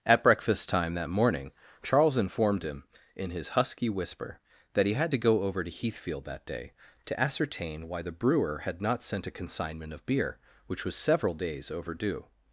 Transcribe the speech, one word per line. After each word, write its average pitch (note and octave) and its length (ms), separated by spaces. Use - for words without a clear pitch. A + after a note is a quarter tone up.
At A#2 180
breakfast - 440
time E2+ 280
that E2+ 140
morning F#2 420
Charles D3 340
informed G2+ 460
him, D2 220
in F2+ 160
his E2+ 180
husky B2 400
whisper, - 500
that G2 120
he G2+ 80
had D3+ 200
to D3 60
go A2 260
over F#2+ 200
to E2 80
Heathfield D#2+ 540
that C#2 200
day, B1 280
to - 140
ascertain E2+ 680
why E2+ 140
the E2+ 100
brewer F2+ 480
had F2 220
not A2+ 220
sent G2 240
a F2+ 40
consignment D#2+ 600
of D2+ 120
beer, A2+ 340
which - 180
was F2+ 100
several B2 380
days D#2 380
overdue. E2+ 540